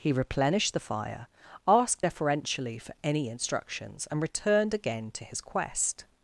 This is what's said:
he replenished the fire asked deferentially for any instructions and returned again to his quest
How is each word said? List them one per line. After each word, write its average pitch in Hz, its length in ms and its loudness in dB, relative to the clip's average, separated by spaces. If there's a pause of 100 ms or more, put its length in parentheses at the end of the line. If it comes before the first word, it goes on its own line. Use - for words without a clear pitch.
he 156 100 2
replenished 135 600 2
the 170 60 -2
fire 110 480 -6 (400)
asked 233 380 6
deferentially 147 760 -2
for - 160 -14 (100)
any 147 240 0
instructions - 800 -6
and 151 100 0
returned 214 540 2
again 113 380 -4
to - 100 -12
his - 180 -8
quest - 640 -4 (180)